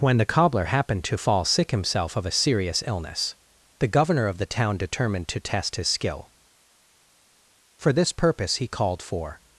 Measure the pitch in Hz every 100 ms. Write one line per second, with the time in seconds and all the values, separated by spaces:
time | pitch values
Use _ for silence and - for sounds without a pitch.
0 | 135 123 110 - 170 117 82 135 - 101
1 | - 107 - 101 85 - 170 107 90 101
2 | 85 - 92 - 151 110 90 82 - 95
3 | 80 - - - _ _ _ _ 131 139
4 | 160 156 104 90 101 - 110 98 92 -
5 | 120 98 87 110 - 101 - - 87 -
6 | 95 73 - _ _ _ _ _ _ _
7 | _ _ _ _ _ _ _ _ 156 135
8 | 175 - 165 - 95 - 120 - 101 90
9 | - 90 78 - _